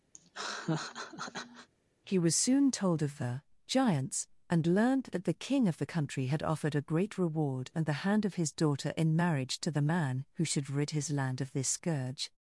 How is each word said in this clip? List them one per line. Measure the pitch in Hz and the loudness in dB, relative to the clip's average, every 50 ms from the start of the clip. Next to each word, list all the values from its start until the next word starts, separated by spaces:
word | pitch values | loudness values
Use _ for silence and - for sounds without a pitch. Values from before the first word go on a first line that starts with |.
| _ _ _ - _ _ _ - - - - - - - 160 151 - - - - - - - - - - - - - - - - - _ _ _ _ _ _ _ _ | _ _ _ -20 _ _ _ -10 -8 -8 -8 -6 -4 -4 -4 -4 -4 -10 -12 -12 -14 -14 -12 -12 -12 -10 -10 -12 -14 -14 -18 -20 -20 _ _ _ _ _ _ _ _
He | - 196 185 | 0 2 4
was | 165 170 156 | 4 4 4
soon | - - 247 262 277 277 269 | 4 2 4 4 6 4 4
told | - - 202 185 170 156 | 4 2 2 2 2 2
of | 156 143 143 | 0 -2 -2
the | - 127 120 120 139 _ _ - _ _ | -4 -6 -4 -4 -8 _ _ -20 _ _
giants, | - - 254 269 240 165 135 131 202 - - - _ - - _ _ | 0 2 4 4 4 4 2 0 -2 -4 -6 -8 _ -16 -20 _ _
and | 175 170 151 170 175 | 2 4 4 4 4
learned | 202 226 254 269 269 240 | 6 6 4 4 2 -2
that | - - 180 - | -2 -6 -2 -2
the | - 165 | -2 -2
King | _ - - 262 277 240 | _ -2 0 2 4 4
of | 185 151 - | 2 2 0
the | 143 | -4
country | - - 170 147 135 - 139 131 | -2 0 -2 -2 -2 -2 -2 0
had | 127 151 151 | 0 0 0
offered | - - 160 - - 151 143 | 0 -2 -2 0 0 0 0
a | 147 143 - | 0 -2 0
great | 151 165 190 214 - | 0 0 0 -2 -2
reward | - 180 165 156 160 151 139 131 131 127 - _ | -2 -2 0 0 0 -2 -2 -2 -4 -6 -6 _
and | 165 160 | -2 0
the | 160 147 135 | 0 -2 0
hand | - 196 208 214 208 | 0 2 2 2 2
of | 196 - | 0 -2
his | - 170 147 | -2 -4 -2
daughter | - - 165 151 143 - - 143 - | 0 0 2 2 2 0 -2 -4 -2
in | - 160 160 156 | 2 2 2 4
marriage | 165 170 180 160 135 131 131 - - | 4 2 2 2 0 -2 -4 -6 -4
to | - 180 | -4 -2
the | 143 151 | 0 0
man | 143 147 165 180 151 131 127 131 143 _ _ | 0 2 2 0 0 0 -2 -4 -6 _ _
who | - | -4
should | 165 - - 160 135 139 | -2 -2 0 -4 -2 -2
rid | 135 143 147 - | -2 -2 -2 -2
his | 151 151 143 - | -2 -4 -2 -2
land | 147 143 135 131 131 127 | -2 -2 0 -2 -2 -4
of | 139 135 | -6 -4
this | - 143 127 - | -4 -4 -2 -2
scourge. | - - - 175 160 139 127 127 - - - - _ _ _ _ | -4 -4 -2 -2 -2 -2 -4 -6 -6 -8 -10 -12 _ _ _ _